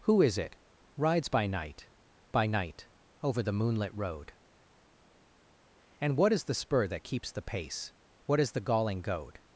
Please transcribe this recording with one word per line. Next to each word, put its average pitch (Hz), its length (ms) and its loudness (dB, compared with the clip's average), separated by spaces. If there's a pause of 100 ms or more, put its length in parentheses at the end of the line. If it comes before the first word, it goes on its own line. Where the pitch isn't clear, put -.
Who 214 180 6
is 101 160 4
it 80 180 -8 (400)
rides 160 300 0
by 107 200 2
night, 80 420 -6 (420)
by 110 160 2
night, 101 400 -4 (340)
Over 123 220 0
the 104 80 0
moonlit 107 420 0
road? 90 400 -8 (1700)
And 147 180 0
what 196 140 6
is 196 120 0
the 139 100 -4
spur 123 340 0
that 85 160 -6
keeps - 280 -6
the - 100 -8
pace, - 520 -8 (340)
What 147 120 2
is 143 120 0
the 120 100 -4
galling 110 400 0
goad? 87 380 -6 (160)